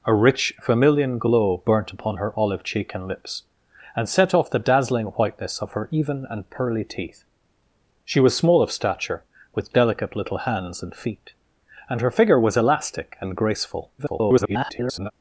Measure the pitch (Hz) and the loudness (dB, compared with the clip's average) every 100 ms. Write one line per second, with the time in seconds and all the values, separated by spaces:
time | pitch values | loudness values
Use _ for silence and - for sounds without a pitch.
0 | - 107 120 131 - - - 120 143 147 | 2 6 6 4 -6 -4 0 4 4 4
1 | 135 120 117 117 101 90 - 107 95 95 | -2 -2 2 2 2 0 2 0 0 -6
2 | 110 92 104 110 107 92 - 107 98 98 | -6 -4 -6 -2 -2 -2 -4 -6 -6 -8
3 | 92 92 - - _ _ _ _ - - | -8 -10 -10 -16 _ _ _ _ -10 -6
4 | 113 - 185 180 - 120 120 131 123 123 | -2 2 4 2 0 -2 2 2 2 -2
5 | 107 - 107 - 98 - 101 107 110 156 | -2 0 -2 -2 -10 -8 -6 -6 -4 -2
6 | 147 139 131 110 - - 123 113 104 - | -2 -6 -8 -10 -10 -6 -4 -4 -6 -8
7 | 90 - _ _ _ _ _ _ _ _ | -10 -12 _ _ _ _ _ _ _ _
8 | - 143 127 - 165 170 110 - 104 - | -4 4 4 4 4 4 2 -2 -4 -4
9 | - 85 _ _ _ - - 123 117 104 | -6 -8 _ _ _ -8 0 2 2 0
10 | 101 104 98 98 - 104 90 90 87 - | -6 -6 -6 -6 -4 -6 -8 -10 -12 -8
11 | 120 101 - _ _ _ _ - - 120 | -10 -10 -18 _ _ _ _ -20 -8 -2
12 | 123 - 226 139 113 107 117 147 - - | -2 2 6 6 6 4 2 0 -4 -10
13 | - - 95 95 107 - - - - _ | -14 -12 -10 -2 -2 -2 -6 -10 -12 _
14 | 135 - 107 127 107 101 - - 123 - | -8 0 4 4 4 -4 -4 -6 -6 -6
15 | 101 _ | -10 _